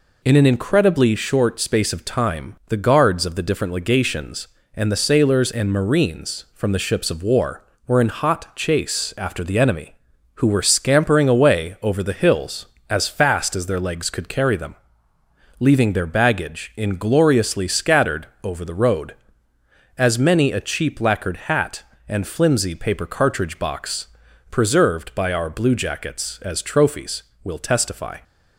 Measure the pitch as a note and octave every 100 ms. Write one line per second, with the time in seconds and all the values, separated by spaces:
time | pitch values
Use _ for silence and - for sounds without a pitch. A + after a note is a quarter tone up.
0 | _ _ B2+ C#3+ C#3 B2 - G3+ G3+ D#3+
1 | B2 G#2+ - C3+ A#2 - - A2+ G2+ F2+
2 | - - A#2 D#2+ C2+ - _ G#2+ G#2+ C#3+
3 | B2 F2 F2+ E2+ F2 G2 F#2 F2+ F2 C3
4 | B2 E2 C2 B1 - _ _ - G#2+ G2+
5 | - D3 C#3+ C3 B2 A#2 G2+ G2 G2 D#3+
6 | A2+ D#2 - - - _ G#2 F#2+ - G2+
7 | - D#2+ G2 B2+ D2 - _ _ - B2
8 | A#2 - D3+ E3 - - - D3+ A#2 -
9 | - - F#2+ - F2 G2+ C3+ E2 D2 _
10 | _ _ _ - A2+ G2+ - - C3 C#3+
11 | D#3 D3+ C#3 A#2+ C#3+ F2 E2 G2 G#2+ G2
12 | F#2+ F#2 F3 F#2+ C2+ - - _ _ G#2
13 | - - C#3+ G2+ - F#2+ F2+ F#2 F2+ E2+
14 | - - F2 - C3+ F#2+ D2+ - _ _
15 | _ _ _ _ _ - B2+ C3+ A2 F#2
16 | E2 F#2+ A#2+ G2 D2+ E2 - - G#2 F2+
17 | G#2+ C#3 D#3+ B2+ G#2+ - F#2 - - D3+
18 | A2+ D#2 D2+ _ G2+ E2+ E2+ E2+ A#2+ F2
19 | C#2+ - _ _ _ _ _ _ _ -
20 | B2 A2+ D3 F3 C#3 G2+ - - D3+ -
21 | A2+ G#2 F#2+ F2 - D#3 G2 - _ _
22 | - G#2 F#2+ - E3 B2 F#2 D#2+ - G2
23 | E2+ - C3+ - F2 - D#2+ C#2 - -
24 | - - - _ _ - G#2+ D#3 C#3 E2
25 | - - F#2 F2 E2 D#2 B2 B2 E2+ D2
26 | - - - - F#2+ E2 - D3 D3 -
27 | - - _ _ G2 D#2 - B2 - -
28 | - - _ _ _